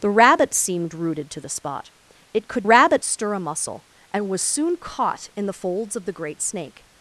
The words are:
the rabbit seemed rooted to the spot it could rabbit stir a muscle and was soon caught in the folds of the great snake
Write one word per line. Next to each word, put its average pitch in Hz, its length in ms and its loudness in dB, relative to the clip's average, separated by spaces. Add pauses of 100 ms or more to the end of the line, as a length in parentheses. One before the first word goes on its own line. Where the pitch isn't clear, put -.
the 208 80 0
rabbit 247 440 6
seemed 170 420 -2
rooted 156 360 -4
to 151 100 -12
the 135 60 -16
spot - 440 -10 (420)
it 214 140 0
could 202 200 -4
rabbit 247 440 6
stir 208 300 -4
a 196 60 -4
muscle 156 460 -8 (240)
and 202 180 -4
was 190 120 -2
soon 330 360 0
caught - 600 -4
in 208 100 -4
the 196 60 -4
folds 196 460 -6
of 190 80 -8
the 196 80 -6
great 156 280 -10
snake - 460 -8 (140)